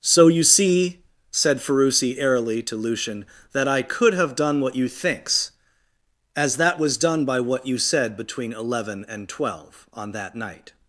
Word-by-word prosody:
"So 170 -1 +7
you 165 0 +4
see," 180 +2 +5 0.3
said 145 -5 +1
Ferruci 135 -2 +1
airily 120 -4 -1
to 115 - -6
Lucian, 110 -2 -5 0.3
"that 135 0 0
I 135 -2 +1
could 230 - +2
have 180 -2 -1
done 150 -2 0
what 130 -2 -3
you 130 -1 -2
thinks, - - -1 0.8
as 140 -3 0
that 170 +1 +1
was 150 -4 +1
done 160 -2 0
by 130 -1 -1
what 130 +1 -3
you 130 -2 -3
said 110 -3 0
between 115 +1 -9
eleven 110 -3 -7
and 105 -3 -12
twelve - - -8
on 105 -1 -12
that 105 -1 -10
night." 110 -7 -12
130 Hz, 170 wpm, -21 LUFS, 115-155 Hz, 0.8 s, So